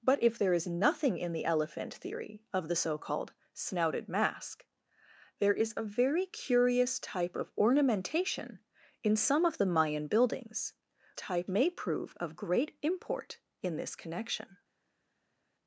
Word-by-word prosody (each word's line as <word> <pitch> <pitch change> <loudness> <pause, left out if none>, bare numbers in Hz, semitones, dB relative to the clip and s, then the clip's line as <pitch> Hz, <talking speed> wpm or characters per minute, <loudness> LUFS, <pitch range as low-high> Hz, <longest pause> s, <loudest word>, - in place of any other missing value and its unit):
But 260 +4 +4
if 235 0 +4
there 190 -5 +3
is 170 -1 +1
nothing 210 - +2
in 175 0 -3
the 165 - -3
elephant 155 -1 -1
theory 215 0 -8
of 185 -4 -1
the 175 - 0
so 160 -2 +1
called - - -4 0.2
"snouted 165 -3 -1
mask," - - -1 0.7
there 205 0 +4
is 220 +1 0
a - - -1
very 255 - +2
curious 250 -5 +3
type 180 -2 -3
of - - -4
ornamentation 270 - +2 0.4
in 215 -1 +4
some 285 +9 +4
of 335 -2 +1
the 200 - +4
Mayan 155 -4 +2
buildings 225 - +1 0.4
type 180 0 -3
may 220 - +4
prove 355 - -4
of 160 -3 -5
great 240 - 0
import 350 +4 -3 0.2
in 175 -4 -2
this - - -5
connection. 195 +3 -6
210 Hz, 145 wpm, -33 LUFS, 175-255 Hz, 0.7 s, But